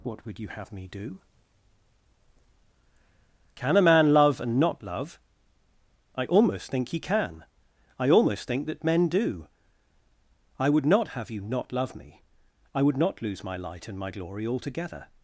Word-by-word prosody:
"What 115 -3 -9
would 110 -2 -12
you 110 - -8
have 105 +2 -12
me 95 -3 -12
do? 100 0 -11 2.3
Can 145 +10 +1
a - - +8
man 160 -4 +7
love 145 -3 +6
and 120 +1 -1
not 165 +3 +2
love?" - - -8 1.0
"I 130 - -2
almost 200 - +3
think 125 -2 -2
he 165 - -4
can. 90 - -2 0.5
I - - +1
almost 105 - +4
think 130 +3 -2
that 155 - -8
men 165 +2 +3
do. 160 - -2 1.1
I 135 +2 +1
would 150 -1 +3
not 205 +8 +4
have 115 -4 -8
you 110 -3 -7
not 125 +6 -5
love 130 0 -3
me. - - -19 0.5
I 135 - -1
would 140 -1 +3
not 165 +6 0
lose 100 -4 -6
my 95 -2 -7
light 90 +1 -11
and 100 -4 -10
my 95 0 -6
glory 100 +3 -8
altogether. 140 +7 -6
125 Hz, 165 wpm, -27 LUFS, 100-155 Hz, 2.3 s, a